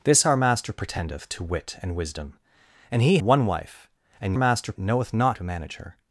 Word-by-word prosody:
This 150 +1 +8
our 145 -3 +5
master 125 -3 +2
pretendeth - - -8
to - - -7
wit 90 0 -6
and 90 -2 -6
wisdom, 75 -4 -8 0.5
and 120 -1 +1
he 180 +10 +6
one 135 -3 +4
wife, 90 -5 -6 0.3
and 95 -1 -2
master 120 -4 +2
knoweth 110 +3 -1
not 120 0 +2
to 110 -4 -12
manage 85 -4 -8
her." - - -17
110 Hz, 185 wpm, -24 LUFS, 90-130 Hz, 0.5 s, This